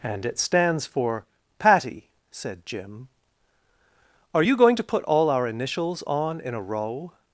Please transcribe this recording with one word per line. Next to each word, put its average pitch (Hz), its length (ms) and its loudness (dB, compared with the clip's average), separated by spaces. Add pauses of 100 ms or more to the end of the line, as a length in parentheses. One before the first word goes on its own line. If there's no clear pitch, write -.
"And 104 220 -4
it - 140 -4
stands 170 460 2
for 117 400 -4 (340)
Patty," 185 460 4 (260)
said 95 340 -12
Jim. 107 440 -12 (1200)
"Are 160 100 4
you 247 140 4
going 240 200 6
to 233 80 -2
put - 200 -2
all 156 260 4
our 127 160 2
initials 135 600 -4
on 156 340 -4
in 123 140 -8
a 110 80 -6
row?" 110 500 -6 (220)